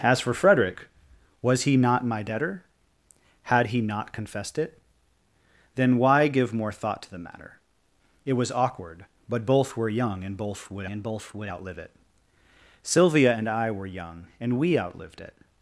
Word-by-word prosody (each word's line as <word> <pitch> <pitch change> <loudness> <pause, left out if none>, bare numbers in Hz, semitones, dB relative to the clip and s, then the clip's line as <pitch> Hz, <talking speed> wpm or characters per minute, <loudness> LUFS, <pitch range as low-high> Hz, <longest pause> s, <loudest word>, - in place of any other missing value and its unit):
As 125 +2 +5
for 120 - -1
Frederick, 170 - +4 0.6
was 125 +1 +3
he 140 -1 +4
not 125 -1 +4
my 110 -3 -3
debtor? 105 -3 -5 0.8
Had 120 -1 +3
he 120 0 -1
not 105 -1 -5
confessed 105 +1 -9
it? 160 +1 -4 1.0
Then 125 -1 +4
why 135 +4 +6
give 130 -4 0
more 110 -1 -3
thought - - -6
to - - -18
the 90 - -14
matter? 85 - -17 0.7
It 135 - 0
was 125 -2 0
awkward, 110 -8 -3 0.2
but 120 -1 -3
both 135 -1 +2
were 115 -1 -1
young 105 -4 -3
and 100 +1 -8
both 100 0 -9
would 100 0 -9
and 105 +1 -8
both 110 0 -9
would 105 0 -9
outlive 90 0 -11
it. - - -15 0.9
Sylvia 155 -8 +5
and 110 0 -4
I 115 +1 -1
were 95 -2 -8
young, 85 -2 -13
and 120 +1 -2
we 160 +2 +2
outlived 90 0 -10
it. - - -17
115 Hz, 175 wpm, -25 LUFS, 100-125 Hz, 1.0 s, why